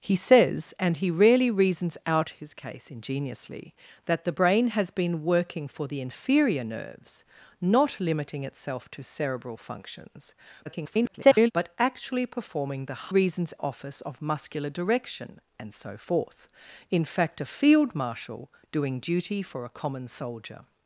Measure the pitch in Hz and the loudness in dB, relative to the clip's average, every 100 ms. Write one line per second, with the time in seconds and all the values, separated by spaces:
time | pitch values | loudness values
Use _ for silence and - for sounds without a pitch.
0 | - 185 - 254 147 151 - - 180 151 | 0 -2 8 8 8 0 -8 -2 -2 0
1 | 180 165 214 254 247 196 190 175 175 - | -2 6 6 6 4 4 2 2 -4 -4
2 | - 160 156 - 151 - 131 123 - 120 | 0 2 0 -8 -16 -12 -12 -12 -14 -12
3 | 110 135 139 123 - - - _ - - | -6 -4 -4 -6 -10 -12 -14 _ -20 -12
4 | - 165 - 151 180 208 247 214 185 - | -2 -2 -2 2 4 4 2 0 -2 -2
5 | 175 165 156 175 175 165 143 - 139 139 | -2 -2 2 2 2 -8 -10 -8 -6 -6
6 | 127 - - 285 285 147 113 110 101 - | -8 -8 2 2 4 0 -4 -8 -10 -14
7 | - - _ - - _ 180 233 285 - | -16 -18 _ -20 -20 _ 2 4 4 0
8 | 175 156 147 143 135 - - 131 - - | -2 -2 -4 -6 -8 -8 -8 -8 -10 -14
9 | 135 - 143 127 123 113 - 110 - - | -12 -4 -2 -2 -8 -12 -10 -12 -10 -14
10 | - - - _ - - 151 - 151 214 | -16 -18 -20 _ -20 -18 -12 -10 -2 0
11 | 240 - 277 262 233 170 170 - 254 - | 0 6 6 8 4 2 -4 0 0 0
12 | - 254 247 - - 156 139 135 135 127 | -6 -4 -2 -6 -6 -4 -4 -4 -6 -10
13 | - 190 185 170 170 - 143 - 143 - | 2 4 4 2 -4 -2 -6 -4 -10 -8
14 | 156 135 151 151 - 156 143 147 180 247 | -10 -6 -4 -4 -4 -4 -4 -2 0 0
15 | - - - - _ - 110 - 107 101 | 0 -10 -12 -14 _ -14 -12 -10 -10 -12
16 | - 170 - - - _ - - _ 175 | 0 0 0 -12 -20 _ -20 -20 _ 0
17 | 156 - 165 - 143 - 285 302 285 151 | 0 0 -2 -2 -8 2 6 6 4 -2
18 | 123 113 - 113 135 _ _ 156 139 127 | -4 -6 -12 -12 -14 _ _ -2 -2 -2
19 | 139 175 - 202 180 135 120 - 143 131 | 0 0 0 -6 -6 -10 -10 -6 -6 -6
20 | 123 - 127 117 - 113 - _ | -8 -8 -8 -8 -12 -16 -20 _